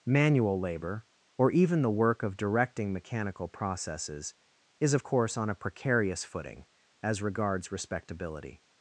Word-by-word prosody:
Manual 130 -7 +5
labor, 90 +4 -5 0.3
or 130 0 +6
even 175 -2 +5
the 115 - +3
work 115 +2 +3
of 100 -4 -2
directing 110 +1 +1
mechanical 95 -1 -5
processes, 85 -5 -6 0.5
is 145 -1 +4
of 145 - +3
course 120 -4 +1
on 110 -1 -1
a 105 - -2
precarious 110 -9 0
footing - - -11 0.3
as 105 -1 -1
regards 100 -3 -2
respectability. 80 -3 -8
105 Hz, 135 wpm, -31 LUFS, 95-120 Hz, 0.5 s, or